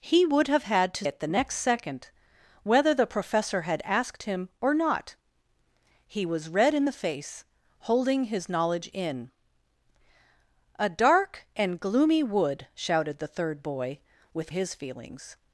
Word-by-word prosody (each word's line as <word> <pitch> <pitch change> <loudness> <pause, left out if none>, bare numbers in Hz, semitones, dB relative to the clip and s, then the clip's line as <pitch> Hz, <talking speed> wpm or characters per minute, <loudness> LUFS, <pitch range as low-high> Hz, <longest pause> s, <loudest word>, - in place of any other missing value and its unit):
He 345 +2 +6
would 300 -2 +3
have 295 0 +3
had 185 -3 +2
to - - -5
it 145 - -3
the 155 - -5
next 230 - 0
second, 235 - -2 0.5
whether 275 +8 +5
the 250 -6 +3
Professor 205 -2 -1
had 160 -2 -2
asked 245 +6 -1
him 185 -3 -5
or 270 +5 +3
not; 315 0 0 0.9
he 200 -4 -4
was 160 -1 -4
red 225 - +4
in 285 -1 +2
the 285 - +2
face, 155 - -7 0.3
holding 260 +3 +1
his 210 -7 -5
knowledge 170 +1 -1
in. 140 -10 -6 1.4
"A 210 - 0
dark 325 - +4
and 185 -5 -1
gloomy 290 - +3
wood," 200 - -1
shouted 155 -4 -1
the 155 -1 -7
third 155 -4 -5
boy, 135 -2 -6 0.3
with 160 -1 -7
his 185 +3 -4
feelings. 130 -4 -13
195 Hz, 150 wpm, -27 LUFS, 160-260 Hz, 1.4 s, He